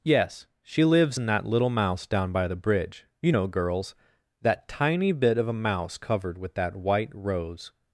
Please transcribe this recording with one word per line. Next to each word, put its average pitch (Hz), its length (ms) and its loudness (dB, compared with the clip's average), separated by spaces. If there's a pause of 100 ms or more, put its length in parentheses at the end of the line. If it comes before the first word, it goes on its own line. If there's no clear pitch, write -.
"Yes, 135 440 0 (160)
she - 200 0
lives 160 360 4
in 120 80 -2
that 107 200 2
little 120 240 2
mouse 101 360 0
down 95 260 0
by 92 160 0
the 90 100 -4
bridge, 92 500 -2 (160)
you 170 100 2
know, 104 180 2
girls, 90 480 -2 (460)
that - 260 0
tiny 175 460 0
bit 123 240 2
of 117 100 0
a 117 60 -4
mouse 101 440 -4
covered 92 400 -4
with 92 180 -10
that 90 200 -4
white 101 380 -2
rose." 90 580 -6 (240)